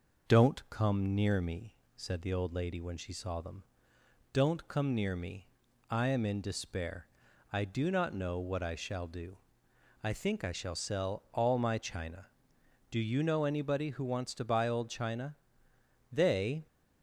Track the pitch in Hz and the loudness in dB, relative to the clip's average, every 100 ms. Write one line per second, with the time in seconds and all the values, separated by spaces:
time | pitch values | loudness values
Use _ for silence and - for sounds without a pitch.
0 | _ _ _ 117 127 - - - 107 101 | _ _ _ 10 10 4 -12 0 2 2
1 | 98 101 104 101 87 85 110 _ _ - | 2 4 4 4 0 -4 -10 _ _ -14
2 | - 90 90 92 90 87 87 85 87 87 | -6 -4 -2 0 0 -2 -4 -4 -6 -8
3 | - 87 92 85 87 95 - _ _ _ | -8 -8 -6 -6 -8 -14 -18 _ _ _
4 | _ _ _ 135 143 170 - 147 139 117 | _ _ _ 2 2 0 -4 -2 0 0
5 | 101 90 87 95 - _ _ _ _ 117 | 0 -2 -6 -10 -16 _ _ _ _ 0
6 | 127 131 107 101 101 - - 95 85 87 | 2 2 2 0 -2 -6 -6 -4 -4 -6
7 | - _ - - _ 101 101 123 160 190 | -16 _ -20 -20 _ -4 -2 0 0 0
8 | 175 98 92 87 90 92 85 85 - 95 | 0 -2 -2 -2 -2 -2 -2 -4 -6 -6
9 | 87 87 85 98 _ _ _ _ _ _ | -6 -8 -10 -14 _ _ _ _ _ _
10 | 107 104 196 208 95 87 92 82 - 101 | -4 -2 -2 -2 -4 -4 -4 -6 -2 -2
11 | 95 104 _ - 120 127 117 110 - 85 | -2 -4 _ 0 2 4 2 0 -4 -6
12 | 82 90 - _ _ _ _ _ _ 117 | -6 -10 -18 _ _ _ _ _ _ -2
13 | 110 127 160 156 147 147 143 143 151 131 | 0 0 2 2 0 0 0 -2 -2 -4
14 | 131 123 127 - 113 113 117 117 117 - | -2 -2 -4 -6 0 2 4 0 -2 -4
15 | 117 113 139 147 _ _ _ _ _ _ | -4 -4 -6 -10 _ _ _ _ _ _
16 | _ 120 180 98 101 156 - _ _ _ | _ 2 4 4 0 -2 -8 _ _ _